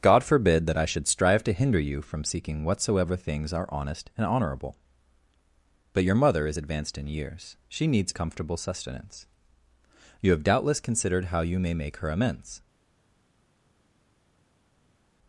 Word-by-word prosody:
God - - +8
forbid 80 -1 +4
that 80 -1 0
I 80 - +3
should - - -3
strive 95 +4 +5
to - - +1
hinder 130 -7 +2
you 70 -1 -3
from 75 0 -8
seeking 75 +1 -4
whatsoever 95 -1 +1
things 75 -4 -5
are - - -3
honest 70 0 -7
and - - 0
honorable. 65 -2 -2 1.2
But 95 - +3
your 95 +2 +3
mother 115 - +4
is 75 - -4
advanced 75 -1 -5
in 70 - -8
years; 75 +3 -9
she 155 - -3
needs 110 - +2
comfortable 85 -2 -5
sustenance; - - -9 0.9
you 95 - +4
have 85 -4 +3
doubtless 150 - +3
considered 95 -6 -1
how 85 - +2
you 85 +3 -2
may 85 -2 -1
make 75 -3 -6
her 80 - -5
amends? 75 - -3
85 Hz, 150 wpm, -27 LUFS, 75-95 Hz, 1.2 s, God